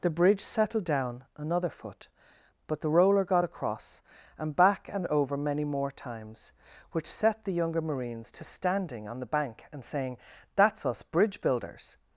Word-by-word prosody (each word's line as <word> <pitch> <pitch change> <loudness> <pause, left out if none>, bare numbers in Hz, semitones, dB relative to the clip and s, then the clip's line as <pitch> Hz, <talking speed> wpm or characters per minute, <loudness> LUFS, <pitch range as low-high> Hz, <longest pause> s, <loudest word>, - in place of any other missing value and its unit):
The 175 - +2
bridge 180 +5 +5
settled 215 -3 +3
down 130 -4 -2
another 170 +4 -1
foot, - - -14 0.6
but 155 -1 -3
the 155 - -2
roller 190 +4 +6
got 175 -1 +3
across, 175 - -4 0.4
and 155 -2 -5
back 190 +3 +5
and 190 -3 -2
over 145 -2 +1
many 145 +1 -1
more 140 -1 -2
times; 110 -5 -8 0.4
which 165 -2 -2
set 220 0 +3
the 195 - -2
younger 165 -1 0
marines 125 -7 -5
to - - -6
standing 180 - 0
on 120 +3 -8
the 125 - -6
bank 150 -7 -3
and 140 -4 -11
saying: 130 -3 -3 0.4
"That's 210 +2 +5
us - - 0
bridge 195 +4 +1
builders!" 120 -6 -2
155 Hz, 170 wpm, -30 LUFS, 135-185 Hz, 0.6 s, roller